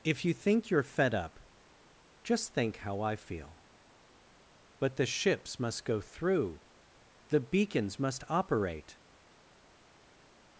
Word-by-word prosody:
If 160 +1 +1
you 170 - +4
think 215 +5 +2
you're 150 - +6
fed 135 -1 +2
up, 90 -7 -3 0.8
just 230 -1 0
think 115 -4 0
how 100 0 -5
I 110 0 -1
feel. 85 -6 -13 1.2
But 135 -1 0
the 140 - +2
ships 135 - +1
must 115 -2 -2
go 115 -4 0
through! 160 - -1 0.7
The 150 0 +4
beacons 125 - +1
must 135 -1 -1
operate!" 110 - -1
125 Hz, 120 wpm, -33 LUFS, 105-170 Hz, 1.2 s, you're